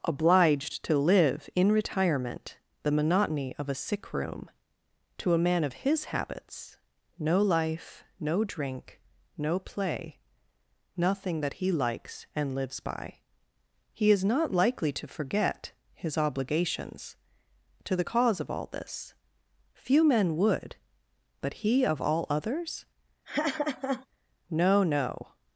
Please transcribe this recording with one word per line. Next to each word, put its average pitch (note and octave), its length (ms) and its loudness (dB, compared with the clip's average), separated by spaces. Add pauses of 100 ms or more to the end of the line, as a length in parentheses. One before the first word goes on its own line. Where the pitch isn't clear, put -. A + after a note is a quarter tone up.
Obliged D#3 800 2
to D3+ 120 4
live D3+ 560 4
in F#3+ 180 4
retirement F3 840 -2 (260)
the D3 80 2
monotony D3+ 680 2
of C#3 100 -4
a C#3 60 -2
sick - 400 -6
room - 360 -6 (680)
to F3 160 0
a E3 40 4
man F3 240 2
of C#3 220 -4
his D4+ 220 0
habits - 720 -8 (400)
no E3 240 0
life E3 640 -2 (140)
no D#3+ 240 0
drink C#3 600 -6 (340)
no E3 240 -2
play - 600 -6 (760)
nothing F3 460 0
that C#3+ 120 -2
he F#3 160 -2
likes C3 640 -2
and C#3+ 200 -2
lives C3+ 260 -4
by. - 360 -10 (760)
He G#3 180 4
is F#3+ 140 4
not B3 300 0
likely E3+ 400 2
to - 140 -10
forget - 640 -4 (220)
his - 220 -6
obligations D3 1000 -2 (680)
to - 120 -4
the F3 80 -2
cause A#3 360 2
of C#3+ 120 -6
all - 200 -4
this. - 440 -12 (600)
Few D4+ 300 2
men G3+ 320 4
would; F#3 400 0 (640)
but C#3 140 -4
he B3 300 0
of D#3 160 0
all D#3+ 280 0
others? B3+ 560 -4 (1600)
No, F#3+ 360 4
no! C#3+ 480 -2 (220)